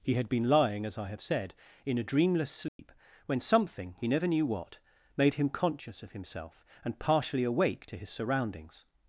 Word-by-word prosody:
He 130 -2 0
had 125 -3 -1
been 120 -1 +1
lying, 120 -9 +5
as 110 - -7
I 105 -2 -5
have 105 0 -10
said, - - -3 0.3
in 135 -3 0
a 120 - 0
dreamless 155 - +2
sleep, - - -9 0.3
when 135 - 0
something, 145 - +1
he 115 - -3
never 150 +8 +2
knew 155 -2 +3
what, 110 -6 -5 0.4
made 140 0 +5
him 145 -1 +1
conscious 145 - -3
of - - -16
himself 95 -4 -12 0.2
and 120 - -6
partially 150 -4 +2
awake 120 -1 +1
to - - -11
his - - -11
surroundings. 105 -13 -4
130 Hz, 190 wpm, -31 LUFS, 110-150 Hz, 0.4 s, lying